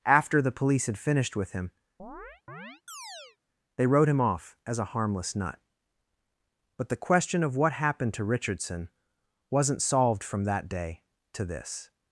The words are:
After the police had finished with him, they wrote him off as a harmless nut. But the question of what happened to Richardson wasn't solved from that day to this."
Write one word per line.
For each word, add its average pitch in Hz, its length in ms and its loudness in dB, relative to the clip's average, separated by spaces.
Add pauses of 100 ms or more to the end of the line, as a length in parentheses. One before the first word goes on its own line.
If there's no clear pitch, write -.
After 147 360 6
the 131 100 2
police 135 360 2
had 107 100 -2
finished 143 380 2
with 98 160 -2
him, 90 200 -6 (2000)
they 127 100 0
wrote 143 220 4
him 143 120 2
off 101 360 -2 (100)
as 120 120 -4
a 104 140 -4
harmless 104 420 -2
nut. 95 240 -4 (1160)
But 120 140 -8
the 120 60 0
question 180 460 2
of 135 140 0
what 151 160 4
happened 135 420 -2
to 107 100 -4
Richardson 95 640 -4 (600)
wasn't 139 320 0
solved 123 400 2
from 101 220 -2
that 101 240 -2
day 87 340 -6 (300)
to 104 140 -4
this." - 440 -10 (220)